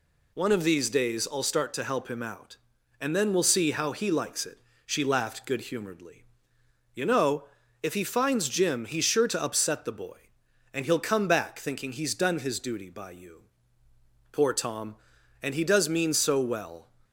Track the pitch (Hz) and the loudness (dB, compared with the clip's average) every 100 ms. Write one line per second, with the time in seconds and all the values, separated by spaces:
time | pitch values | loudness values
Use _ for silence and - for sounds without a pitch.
0 | _ _ _ - 190 202 160 151 120 135 | _ _ _ -2 2 4 4 2 4 2
1 | 120 113 107 139 131 156 131 - 120 131 | 2 0 -4 -2 0 0 0 -4 -4 -4
2 | - 120 117 92 - - _ _ _ _ | -4 -6 -6 -10 -18 -20 _ _ _ _
3 | 139 175 214 185 165 - 156 139 151 127 | -2 2 2 4 4 4 2 0 -4 -2
4 | 208 151 107 - - - _ _ - 151 | 0 0 -2 -8 -10 -12 _ _ -6 -2
5 | 135 131 110 - - 123 - 123 98 85 | 2 2 0 -8 -4 -4 -4 -8 -10 -14
6 | 85 - - _ _ _ _ _ _ - | -20 -20 -20 _ _ _ _ _ _ -4
7 | 160 247 147 147 - _ _ _ 160 202 | 2 4 4 2 -4 _ _ _ -4 -2
8 | 190 247 269 247 147 113 185 127 110 160 | 0 0 2 2 0 2 2 0 -4 -2
9 | 147 226 233 170 147 - - 147 - 104 | 2 2 2 0 0 0 0 0 -4 -8
10 | 90 - _ _ _ _ _ 135 135 165 | -12 -14 _ _ _ _ _ -8 0 0
11 | - 220 190 165 - - - 131 135 123 | 2 2 4 2 2 -8 -8 -6 -8 -6
12 | 147 - 180 165 131 113 127 110 95 92 | -6 0 0 0 -2 -4 -6 -8 -10 -14
13 | 95 90 87 82 _ _ _ _ _ _ | -14 -16 -20 -20 _ _ _ _ _ _
14 | _ _ _ - 143 - 123 110 110 110 | _ _ _ 2 2 2 -4 -6 -10 -14
15 | _ _ _ _ 135 139 165 202 156 165 | _ _ _ _ -4 -2 4 4 4 2
16 | 165 147 - 139 123 113 90 82 - _ | 2 2 4 2 2 -2 -6 -16 -20 _
17 | _ | _